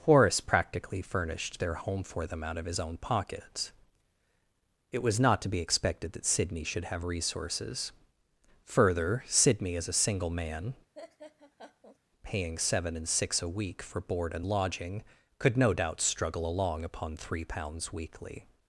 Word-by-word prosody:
Horace - - +9
practically - - 0
furnished - - -4
their - - -2
home 95 0 -4
for 85 -3 -6
them 80 0 -8
out 80 +1 -5
of 85 - -6
his 85 +1 -3
own 85 -2 -5
pockets; - - -3 1.2
it 125 -1 -3
was 115 -2 +3
not 130 -1 +6
to 100 - -3
be 90 - -1
expected 85 - +1
that - - -10
Sidney 80 -2 +2
should 85 +2 -3
have 90 -2 -6
resources. 85 -1 -3 0.7
Further, 90 +7 +3
Sidney 100 -10 +6
as 85 +1 -4
a - - -5
single 90 -2 +3
man, 85 +7 -5 1.5
paying 85 -6 -4
seven 85 0 +1
and 80 0 -7
six 85 - +3
a 85 - -5
week 100 0 -6
for - - -7
board 85 -2 -4
and 85 +3 -6
lodging, 95 0 -2 0.4
could - - +4
no - - +6
doubt - - -2
struggle 85 0 +1
along 85 -2 -1
upon 85 -2 -8
three 85 -2 -6
pounds 80 -1 -7
weekly. 80 -1 -11
85 Hz, 155 wpm, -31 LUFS, 80-95 Hz, 1.5 s, Horace